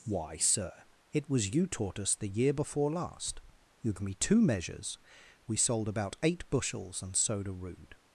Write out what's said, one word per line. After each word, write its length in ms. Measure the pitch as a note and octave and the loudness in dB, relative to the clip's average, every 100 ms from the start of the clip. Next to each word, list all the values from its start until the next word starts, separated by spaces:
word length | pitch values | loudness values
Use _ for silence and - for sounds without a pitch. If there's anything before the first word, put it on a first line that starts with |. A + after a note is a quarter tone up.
"Why, 320 | - F#2+ D#2 D#2+ | -2 -4 -4 0
sir, 480 | - - F2 - - _ _ | 2 2 -2 -10 -20 _ _
it 180 | D3+ D3 | -4 2
was 240 | C3+ G2 | 2 2
you 140 | C3+ F#3 | 2 0
taught 320 | - G2+ - | 0 -4 -2
us 160 | F#2+ | -2
the 120 | - G#2 | -2 -2
year 260 | G2 C3+ | 2 2
before 360 | D3 C#3+ D3+ D3 | 2 -2 0 0
last. 500 | E3+ D3 - - - - - _ _ | 0 -6 -6 -8 -8 -14 -20 _ _
You 120 | A#2 G2 | -2 -2
me 140 | G2 | -4
two 300 | G2 - A3 | -2 4 6
measures. 560 | G3 G2+ - - - - - - - - - | 6 4 -2 -8 -10 -12 -16 -20 -20 -20 -4
We 100 | A2 | 0
sold 320 | - A2+ G#2+ | 2 2 0
about 280 | G#2 G2 - | -2 -4 2
eight 260 | D#3+ F3 - | 2 2 0
bushels 520 | C3 - A2 F#2+ - | 0 0 -6 -8 -8
and 140 | F#2+ F#2 | -4 0
sowed 320 | - G#2 G2 | 0 0 -2
a 40 | |
rood." 440 | F#2 F2+ - - - _ | -6 -8 -12 -16 -20 _